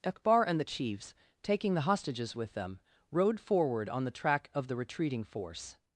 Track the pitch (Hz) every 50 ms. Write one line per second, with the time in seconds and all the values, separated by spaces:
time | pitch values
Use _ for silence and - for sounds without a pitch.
0 | - 185 185 - _ - 220 233 - 175 170 156 143 - - - 139 113 101 101
1 | - - - _ _ _ _ _ - - 202 202 - 202 185 165 135 165 202 196
2 | - 151 127 117 117 113 - 117 113 107 _ 107 95 92 95 95 _ _ _ _
3 | _ _ 143 165 190 208 226 208 - - 208 180 160 135 120 110 107 101 - 131
4 | 131 123 - - - 156 143 143 - - _ 143 131 127 131 120 123 - - -
5 | 165 147 131 113 107 - - 110 95 85 82 - - - - _ _ _ _